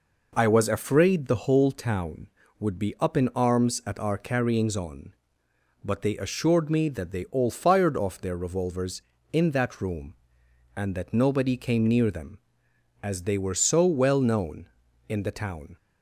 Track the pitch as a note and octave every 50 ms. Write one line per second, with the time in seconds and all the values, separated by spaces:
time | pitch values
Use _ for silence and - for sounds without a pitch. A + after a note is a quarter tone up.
0 | _ _ _ _ _ _ - A#2 A2+ A2 G#2+ A2+ A2 A#2 A2 G#2+ - - C3+ D3+
1 | E3+ F#3+ F#3+ E3+ C3+ A#2+ B2 G#2 - - C3 C3+ C#3 C#3 C3+ - - A#2+ G#2+ F#2+
2 | F2 D#2+ D2+ - G2 - _ _ _ _ _ _ G#2+ G#2+ F#2 F2 G2+ G#2 - _
3 | D#3 D#3 - D3+ C3 A#2 - B2 B2 A#2+ A#2+ A#2+ A#2+ A#2+ A#2+ - _ G#2 G#2+ -
4 | G#2+ G#2 G2+ G2 - - B2 B2 A#2+ A#2+ A#2 A2+ A2 A2 G2+ G2+ F2+ D#2 C#2+ C#2
5 | - F#2+ _ _ _ _ _ _ _ _ _ _ _ _ _ _ - G#2 G2 -
6 | - G#2 G#2 - G2 - - - - D#3+ E3+ E3+ D#3+ C#3+ D#3 D#3 D#3 D#3 C3 -
7 | F#2 E2 - F2+ F2+ - - C3 B2 A2+ - - - E3+ F#3 G3 F#3 E3 C3+ -
8 | G2+ F#2+ - - - F#2 F2+ F2 F2+ F2 F2 F#2+ F2+ F2+ E2+ F#2 F#2 F#2 - -
9 | _ _ _ _ _ _ - D#3 E3+ E3+ C3+ C3+ B2+ A#2+ - - A2 F#2 F2 D#2
10 | C#2+ C#2 - _ _ _ _ _ _ _ _ _ _ _ _ G2 G2+ G2 F2+ F#2
11 | F2 - - A2+ B2+ C#3 C#3 C#3 B2+ C3 B2+ B2 - - A#2+ A2+ A2 A2 A#2 A#2+
12 | A#2+ G#2+ F2 E2 D2 D2 G2+ - _ _ _ _ _ _ _ _ _ _ _ _
13 | - G2+ G2 F2+ F2+ G#2+ G2+ G2 F#2+ F#2+ F#2 - - - - E3 F3 F#3 E3 B2
14 | B2+ C3+ C#3 C#3 C3 A#2 A2+ G#2+ F2+ D#2 D2+ - F#2+ _ _ _ _ _ _ _
15 | _ - A2 G#2 F#2+ G#2+ - - A2 G2 F2 D#2+ C#2+ - F2+ _ _ _ _ _